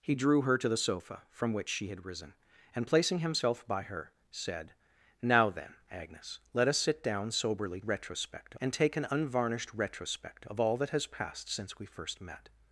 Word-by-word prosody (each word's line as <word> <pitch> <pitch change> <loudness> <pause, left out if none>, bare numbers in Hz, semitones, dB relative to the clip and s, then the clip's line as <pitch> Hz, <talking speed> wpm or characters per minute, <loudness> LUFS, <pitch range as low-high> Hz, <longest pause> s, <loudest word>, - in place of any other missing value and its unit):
He 145 - +1
drew 145 +2 +5
her 130 -1 +5
to 130 0 0
the 115 -1 +1
sofa 95 -6 -1
from 120 -1 -2
which 100 -3 -4
she 100 - -2
had 95 -2 -11
risen, 90 -3 -10 0.4
and 120 -1 -2
placing 165 +5 +5
himself 150 -8 +1
by 95 -1 -2
her, - - -9 0.2
said," - - -6 0.5
Now, 120 -2 +7
then, 95 - -11 0.2
Agnes, - - -11
let 125 +1 +5
us 145 +1 +5
sit 155 +2 +2
down 105 -2 -1
soberly 105 -4 0
retrospect, - - -5
and 130 0 -1
take 155 0 +3
an 150 -1 0
unvarnished 125 -6 0
retrospect 105 -3 -5
of 105 - -11
all 115 -1 +4
that 145 +1 -1
has 150 -1 +1
passed - - -7
since - - -5
we - - -11
first - - -8
met - - -14
120 Hz, 190 wpm, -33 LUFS, 105-145 Hz, 0.5 s, Now